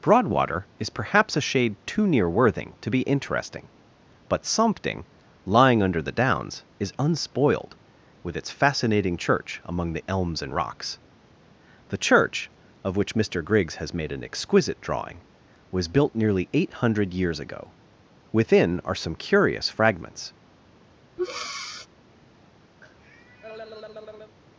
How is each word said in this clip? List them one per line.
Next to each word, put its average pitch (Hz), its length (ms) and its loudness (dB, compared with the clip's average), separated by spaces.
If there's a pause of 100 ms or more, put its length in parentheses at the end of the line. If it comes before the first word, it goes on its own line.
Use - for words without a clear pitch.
Broadwater 104 640 2 (120)
is 131 100 -6
perhaps - 480 0
a 147 40 0
shade 120 440 0
too 208 220 0
near 120 200 4
Worthing 98 540 2
to - 80 -6
be 123 140 2
interesting, - 640 -4 (640)
but 90 160 -2
Sompting, 85 640 -2 (380)
lying 117 380 6
under 87 180 2
the 71 120 -6
Downs, 87 500 -2 (160)
is 98 220 -4
unspoiled, 139 760 0 (480)
with 80 140 -6
its - 140 -10
fascinating 107 680 2
church - 480 -4
among 85 300 -4
the - 140 -8
elms 87 320 -2
and 69 140 -8
rocks. - 460 -6 (920)
The - 80 -6
church - 540 2 (320)
(of 95 120 -2
which 101 200 0
Mister 104 260 0
Griggs 87 360 0
has 80 180 -8
made 78 160 -4
an 67 120 -6
exquisite - 580 0
drawing) 76 420 -6 (480)
was 90 180 -2
built 139 260 2
nearly 107 380 0
eight 156 220 0
hundred 104 400 0
years 85 240 -2
ago. - 340 -12 (580)
Within 110 520 4
are 92 120 -4
some 82 200 -6
curious 160 560 0
fragments 98 640 -2 (4000)